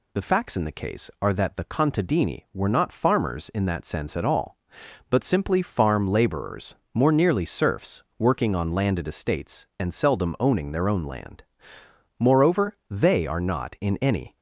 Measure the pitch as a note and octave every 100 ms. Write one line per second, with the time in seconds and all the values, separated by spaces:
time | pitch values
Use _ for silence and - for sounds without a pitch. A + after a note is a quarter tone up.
0 | _ G3+ - F#3+ - - D2+ - - G1+
1 | - _ G2+ F#2+ F#2+ - - - D3+ -
2 | F2+ D#3+ G2 A#1+ _ F#2 G2 B2 F3 -
3 | E3 G3+ C#2 A#1+ - A2 F#2+ E2 - E2
4 | D2 F2 G#2+ C3+ - _ _ - - -
5 | _ B2+ - F#3 G3 F#3 F3+ - A2 G#2
6 | G2 G#2+ A#2 D#2 G1+ G1+ - - _ A2
7 | C#3+ D#3 F3 A#2 E2+ - D3 - - -
8 | _ _ A#2 C3 A2+ F#2 E2 F2+ G2+ F2+
9 | D2+ - - D#2+ - - - - F2+ -
10 | D3 A2 E2+ - C3 G#2+ D2 D#2+ F#2+ G2+
11 | C#2+ B1+ G1+ - _ _ - - - _
12 | _ _ A#2+ C3+ D3 F3+ G#3 _ _ G2+
13 | D#3 C#3+ D2 E2+ F2+ D#2 B1 - G2+ G2+
14 | C#3 F#2 B1 _